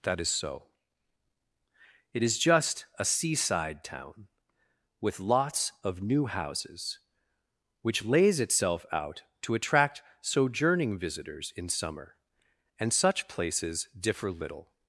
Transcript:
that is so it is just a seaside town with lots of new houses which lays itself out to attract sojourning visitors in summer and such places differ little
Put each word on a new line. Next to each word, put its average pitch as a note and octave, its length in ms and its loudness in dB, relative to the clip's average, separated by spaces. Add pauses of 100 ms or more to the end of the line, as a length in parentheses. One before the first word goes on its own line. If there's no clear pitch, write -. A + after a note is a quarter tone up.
that F2+ 160 0
is E2 100 -2
so C#2+ 380 -6 (1500)
it A2 100 2
is A#2 140 2
just - 480 4 (140)
a G2 60 0
seaside E2 800 0
town C#2+ 440 -12 (720)
with G#2 200 -2
lots B2+ 520 2 (120)
of F#2 180 -2
new C3 240 2
houses - 760 -6 (800)
which A2+ 220 0
lays D#3+ 360 4
itself F#2 520 2
out D2+ 320 -4 (200)
to A2+ 120 0
attract C#3+ 460 2 (200)
sojourning C3+ 760 0
visitors D#2 580 -8
in F2+ 120 -8
summer D2+ 480 -6 (600)
and A2+ 140 0
such - 360 2
places E2 600 -4 (100)
differ G2+ 320 -2
little D#2 400 -10 (180)